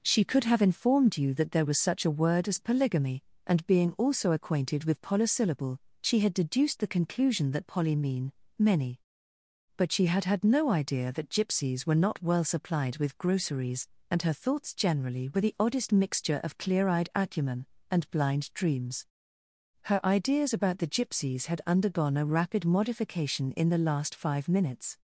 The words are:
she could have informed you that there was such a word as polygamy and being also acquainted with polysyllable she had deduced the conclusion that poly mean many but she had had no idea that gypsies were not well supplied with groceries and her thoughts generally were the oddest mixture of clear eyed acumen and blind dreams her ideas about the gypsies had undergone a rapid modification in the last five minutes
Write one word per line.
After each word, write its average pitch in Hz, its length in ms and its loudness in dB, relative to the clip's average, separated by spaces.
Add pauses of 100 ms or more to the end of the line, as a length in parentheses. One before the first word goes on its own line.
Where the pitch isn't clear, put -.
she - 200 2
could 254 220 2
have 226 180 2
informed 240 540 4
you 139 180 0
that 156 160 -2
there 160 140 2
was 147 140 0
such - 260 -2
a 165 60 2
word 165 360 0
as 190 120 -2
polygamy 165 640 0 (220)
and 170 220 0
being 175 260 4
also 240 380 0
acquainted 151 520 -2
with 156 180 0
polysyllable 196 760 -2 (240)
she 226 200 2
had 202 120 2
deduced 247 460 0
the - 140 -4
conclusion 180 580 0
that 147 180 -4
poly 160 280 0
mean 135 360 -2 (260)
many 151 420 2 (760)
but 180 160 0
she 185 140 2
had 180 180 2
had 185 180 0
no 269 280 4
idea 139 420 0
that - 180 -6
gypsies 131 560 -2
were 160 140 4
not 196 220 0
well 170 240 2
supplied 147 500 -2
with 147 220 -4
groceries 135 720 -2 (200)
and 175 120 0
her 160 120 0
thoughts - 400 -4
generally 131 540 -2
were 190 140 -2
the 214 180 -2
oddest 233 320 -2
mixture 190 540 2
of - 140 -6
clear 190 280 0
eyed 170 300 0
acumen 135 500 -2 (240)
and 175 220 0
blind 143 420 -2
dreams 127 500 -4 (800)
her 202 240 0
ideas 262 460 0
about 190 260 0
the 156 100 -2
gypsies 135 600 -4
had 170 200 -4
undergone 175 520 2
a 147 80 0
rapid 170 400 0
modification 175 840 0
in 165 180 0
the 170 80 2
last 151 360 0
five 143 320 -2
minutes 170 520 -2 (160)